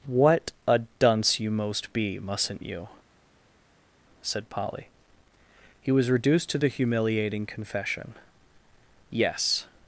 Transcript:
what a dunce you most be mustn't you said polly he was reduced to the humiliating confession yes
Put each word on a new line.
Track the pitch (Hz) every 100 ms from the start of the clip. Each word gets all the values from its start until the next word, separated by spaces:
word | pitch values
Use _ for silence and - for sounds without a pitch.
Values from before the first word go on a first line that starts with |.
what | 143 123 147 165 - _ -
a | 120 113 _
dunce | 120 110 107 -
you | 110
most | 107 104 104 -
be | 117 104 98
mustn't | 98 98 - 98 -
you | 90 90 - _ _ _ _ _ _ _ _ _ _ _ _
said | - 107 110
polly | - 104 - - _ _ _ _ _ _ _ - _
he | -
was | 135 120
reduced | 127 131 165 -
to | 143
the | 143
humiliating | - 123 117 110 110 107 107 104
confession | - 107 101 95 - - - - _ _ _ _ _ _ _ _
yes | 113 95 - - - - _